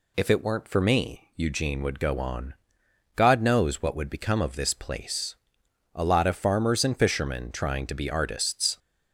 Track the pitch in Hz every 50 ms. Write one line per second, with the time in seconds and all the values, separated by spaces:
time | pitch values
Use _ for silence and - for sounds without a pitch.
0 | _ _ _ - - - 110 - - 107 110 107 - - - 101 92 107 127 123
1 | - - - - _ _ _ - 82 78 71 - 80 73 71 67 69 69 67 69
2 | - 76 67 64 65 64 62 60 64 65 - _ _ _ _ _ _ _ _ _
3 | _ _ _ - 110 123 131 117 110 117 120 120 87 71 69 - - 76 69 78
4 | 73 69 - - - - 107 107 87 69 67 71 69 - - _ - - 65 -
5 | - - - - - - - _ _ _ _ _ _ _ _ _ _ _ _ -
6 | 85 85 90 85 85 92 87 - - 101 98 107 113 117 120 117 - 135 123 -
7 | 117 98 - - 78 69 64 62 62 60 - - - 73 67 67 67 - 69 67
8 | 71 69 69 80 76 - 57 - - - - _ - - - _ _ _ _ _
9 | _ _